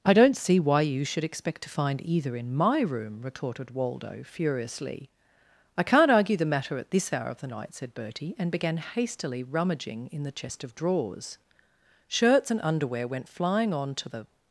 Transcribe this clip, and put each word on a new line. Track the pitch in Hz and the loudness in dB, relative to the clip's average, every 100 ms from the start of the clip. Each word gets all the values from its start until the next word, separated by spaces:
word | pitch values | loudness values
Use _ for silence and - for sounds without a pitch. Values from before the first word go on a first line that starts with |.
"I | - | 8
don't | 202 262 | 8 8
see | 254 - 185 | 6 4 4
why | 143 143 | 6 4
you | 151 135 | 2 0
should | 143 - | -2 -4
expect | 156 - - - | -4 -6 -8 -8
to | - | -8
find | - 143 139 | -2 0 -2
either | 165 170 139 | 0 0 0
in | 120 120 | -6 -4
my | 135 190 302 | 2 2 2
room," | 208 123 107 107 | -2 -4 -8 -10
retorted | 131 - 135 117 131 | -12 -8 -8 -8 -10
Waldo | 127 127 127 110 107 | -4 -4 -4 -12 -14
furiously. | 127 - 156 131 117 - 131 - 135 _ _ _ _ _ _ - | -16 -4 -2 -2 -6 -8 -10 -10 -16 _ _ _ _ _ _ -2
"I | |
can't | 175 269 320 | 4 6 8
argue | 226 202 196 | 6 4 2
the | 156 | 2
matter | 143 - 135 | 0 -2 -8
at | - | 0
this | 190 - | 0 0
hour | 131 117 | -4 -4
of | 123 | -8
the | 135 | -10
night," | 110 - | -10 -12
said | - 127 | -10 -10
Bertie, | 120 110 - 151 - | -8 -10 -8 -10 -4
and | 170 | -2
began | 165 165 165 | 0 -2 -2
hastily | - 233 240 - 151 123 | -4 -4 -4 -4 -6 -6
rummaging | 127 156 180 156 - 113 127 | -4 -2 0 -2 -6 -10 -10
in | 147 | -8
the | 143 | -8
chest | - 123 - | -8 -12 -10
of | 131 | -12
drawers. | - 165 185 107 - - - _ _ _ _ _ _ _ | -4 0 0 -2 -8 -14 -18 _ _ _ _ _ _ _
Shirts | - 240 262 - | 2 4 4 2
and | 226 | -2
underwear | 160 160 139 120 123 | 0 0 -2 -4 -4
went | 131 | -6
flying | - - 175 202 226 | -8 -4 0 0 0
on | 151 139 | -2 -4
to | 135 - | -6 -8
the | 113 107 _ _ | -12 -12 _ _